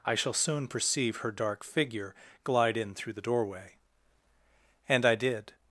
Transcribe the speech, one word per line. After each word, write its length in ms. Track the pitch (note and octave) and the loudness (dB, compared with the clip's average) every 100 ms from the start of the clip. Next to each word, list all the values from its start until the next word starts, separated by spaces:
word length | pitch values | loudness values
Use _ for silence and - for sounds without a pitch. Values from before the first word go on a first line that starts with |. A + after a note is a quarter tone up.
I 100 | - | 0
shall 180 | A2+ C3+ | 0 0
soon 340 | - - D3 B2+ | 0 0 -2 -4
perceive 500 | A#2 - - A#2+ - | -2 -2 0 -2 -2
her 140 | A#2 | -6
dark 320 | G#2+ G#2+ G#2 | -4 -4 -4
figure 520 | - - D3 A2 G2 - - - | -4 -2 -2 -4 -10 -16 -20 -10
glide 340 | - B2 A#2 A2+ | 0 4 4 2
in 160 | G#2 | -4
through 200 | F#2+ - | -6 -10
the 80 | G#2 | -6
doorway. 520 | A2+ A#2+ G#2 F#2+ F#2+ _ _ _ _ _ _ _ _ _ _ _ - | 0 0 0 -6 -16 _ _ _ _ _ _ _ _ _ _ _ 2
And 160 | C3 | 6
I 100 | A#2+ | 6
did. 380 | A2 B2+ A2+ G2+ _ _ | 4 0 -2 -8 _ _